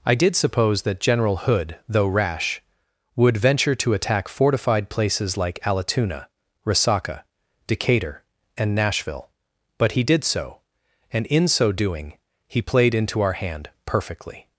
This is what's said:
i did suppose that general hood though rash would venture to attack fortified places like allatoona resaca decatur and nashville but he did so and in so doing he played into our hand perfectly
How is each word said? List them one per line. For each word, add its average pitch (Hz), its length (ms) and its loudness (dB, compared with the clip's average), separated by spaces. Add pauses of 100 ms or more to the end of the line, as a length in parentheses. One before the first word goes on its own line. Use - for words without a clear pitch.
i 120 100 2
did 175 200 2
suppose 110 480 0
that 98 180 -4
general 113 380 2
hood 82 380 -2 (120)
though 107 180 2
rash 95 560 -2 (540)
would 120 200 4
venture 135 380 2
to - 180 -2
attack 101 360 0
fortified 123 600 0
places 104 480 -2
like 90 280 -4
allatoona 95 640 -2 (400)
resaca 101 560 0 (440)
decatur 104 560 0 (340)
and 104 180 0
nashville 101 540 -2 (480)
but 113 160 2
he 127 100 0
did 147 220 2
so - 360 -6 (520)
and 113 140 -2
in 165 220 2
so 110 240 2
doing 85 420 -2 (340)
he 120 140 -2
played 123 320 4
into 110 260 0
our 98 140 2
hand 80 340 -8 (180)
perfectly - 600 -6 (140)